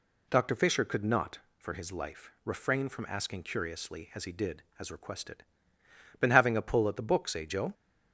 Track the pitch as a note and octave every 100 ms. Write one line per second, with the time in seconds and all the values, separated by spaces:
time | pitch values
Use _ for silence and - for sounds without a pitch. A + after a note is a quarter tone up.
0 | _ _ _ C3 - B2+ F3+ - A2+ A2+
1 | G#2 A#2 - - _ _ - E2+ F2 F2+
2 | D2 - - _ - G2+ - C3+ C3+ -
3 | G#2+ G2+ - F#2+ - A#2 E2+ E2 - E2+
4 | E2 - - F2 G2 D2+ _ - - E2
5 | - G2 - - - _ _ _ _ -
6 | - - B2+ B2+ B2 A2 - A#2+ G#2+ -
7 | A2 F3+ - E2 D#2+ F#2+ D3 - _ _
8 | _